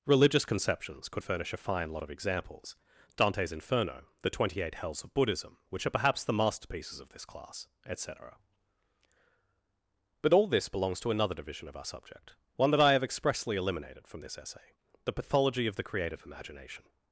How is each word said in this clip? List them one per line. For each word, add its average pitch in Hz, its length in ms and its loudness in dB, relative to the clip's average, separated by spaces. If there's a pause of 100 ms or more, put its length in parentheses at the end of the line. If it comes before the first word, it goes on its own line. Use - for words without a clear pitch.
Religious 139 380 8
conceptions - 640 -2
could - 140 -6
furnish 87 340 -4
a 90 60 -6
fine 87 320 -2
lot 78 120 -4
of 76 80 -8
examples: 90 680 -6 (400)
Dante's 98 340 2
Inferno, 78 540 -2 (160)
the - 80 0
twenty 95 320 -2
eight 82 140 -6
hells 80 280 -6
of - 100 -18
Buddhism, 113 440 0 (120)
which - 160 -6
are - 40 0
perhaps - 340 0
the - 80 -2
masterpieces 104 720 -2
of 67 80 -20
this - 160 -18
class, - 420 -16 (180)
et 90 140 -6
cetera. - 380 -12 (1800)
But 151 100 6
all 202 160 8
this 117 220 0
belongs 95 320 -2
to 117 100 -2
another 104 240 2
division 78 320 -10
of 71 80 -14
our 69 80 -12
subject, - 540 -16 (180)
one 139 160 4
that 147 80 6
I 143 140 8
have 135 100 4
expressly 123 540 -2
eliminated 87 500 -4
from 78 140 -12
this - 160 -12
essay - 340 -16 (320)
the 117 80 -2
pathology 127 560 0
of 101 80 -4
the - 80 -4
creative 82 420 -4
imagination. - 600 -16 (260)